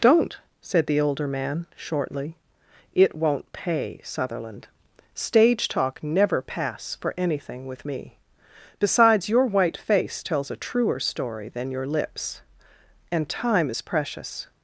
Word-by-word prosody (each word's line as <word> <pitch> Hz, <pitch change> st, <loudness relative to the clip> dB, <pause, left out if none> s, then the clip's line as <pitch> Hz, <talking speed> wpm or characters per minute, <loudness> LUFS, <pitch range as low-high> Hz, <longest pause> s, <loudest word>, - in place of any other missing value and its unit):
"Don't," 275 Hz, +8 st, +6 dB, 0.2 s
said 170 Hz, -4 st, +1 dB
the 150 Hz, -1 st, +2 dB
older 145 Hz, 0 st, +1 dB
man, 140 Hz, +5 st, -3 dB
shortly. 145 Hz, 0 st, -4 dB, 0.6 s
"It 190 Hz, +1 st, +6 dB
won't 155 Hz, -3 st, -1 dB
pay, 170 Hz, -3 st, -3 dB
Sutherland. 115 Hz, -4 st, -6 dB, 0.5 s
Stage 225 Hz, +1 st, +5 dB
talk 130 Hz, 0 st, -1 dB
never 175 Hz, +7 st, +2 dB
pass -, -, -5 dB
for -, -, -4 dB
anything 145 Hz, -7 st, -3 dB
with 130 Hz, +2 st, -9 dB
me. 140 Hz, -3 st, -7 dB, 0.6 s
Besides, 220 Hz, -1 st, +6 dB
your 240 Hz, +5 st, +5 dB
white 195 Hz, -7 st, +2 dB
face 205 Hz, -3 st, 0 dB
tells 145 Hz, -5 st, -2 dB
a -, -, -5 dB
truer 240 Hz, -, 0 dB
story 110 Hz, -5 st, -3 dB
than 125 Hz, +2 st, -5 dB
your 130 Hz, 0 st, -4 dB
lips, 150 Hz, +1 st, -3 dB, 0.7 s
and 160 Hz, -3 st, 0 dB
time 195 Hz, -, +1 dB
is 115 Hz, -, -3 dB
precious. 150 Hz, -4 st, -4 dB
155 Hz, 135 wpm, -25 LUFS, 135-195 Hz, 0.7 s, Don't